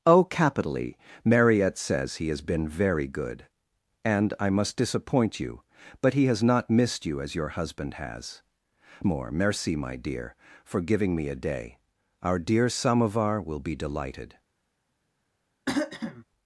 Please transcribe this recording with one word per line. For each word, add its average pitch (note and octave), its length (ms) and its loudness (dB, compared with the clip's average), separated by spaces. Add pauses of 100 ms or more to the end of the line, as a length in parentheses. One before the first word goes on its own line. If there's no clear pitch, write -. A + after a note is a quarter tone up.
"Oh, F3 160 10
capitally! D#2+ 720 0 (260)
Mariette A2+ 540 6
says C2+ 380 -2
he D#2+ 140 -4
has D2 120 -4
been D#2+ 260 -2
very D#2+ 380 0
good, C2+ 400 -8 (580)
And... G#2 360 2
I G2+ 100 0
must G2 260 0
disappoint A#2 640 0
you... A#1 220 -8 (400)
but C3 140 2
he C#3 100 4
has A#2 160 2
not A#2+ 300 2
missed A#2+ 340 2
you D2 160 -4
as D2 140 -10
your D#2 140 -2
husband D2+ 460 -8
has. A#1+ 460 -12 (640)
More C2+ 240 -2
merci, F#2+ 440 -2
my C2 220 -6
dear, B1 400 -10 (300)
for G2+ 160 -2
giving F#2+ 340 0
me D2 140 -2
a C#2 60 -8
day. B1+ 420 -8 (440)
Our F2+ 160 0
dear A2 300 2
Samovar A2 720 0
will D#2 200 -6
be D2+ 140 -6
delighted." C#2+ 640 -8 (2000)